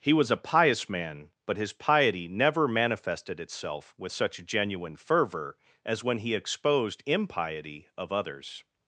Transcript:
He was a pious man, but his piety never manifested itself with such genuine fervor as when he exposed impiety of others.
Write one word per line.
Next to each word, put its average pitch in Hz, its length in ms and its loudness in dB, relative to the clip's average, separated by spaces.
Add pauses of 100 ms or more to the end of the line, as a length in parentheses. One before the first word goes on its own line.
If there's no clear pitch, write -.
He 147 100 4
was 139 180 6
a 117 60 4
pious 156 520 4
man, 80 400 -6 (160)
but 104 120 -2
his 104 160 -4
piety 117 540 2
never 143 400 2
manifested 113 720 -2
itself 78 600 -10
with 92 120 -8
such 95 360 -4
genuine 92 500 -4
fervor 87 640 -2 (280)
as 113 200 -4
when 120 140 0
he 110 160 -2
exposed 123 680 0
impiety 80 920 -4
of 90 160 -6
others. 78 500 -6 (240)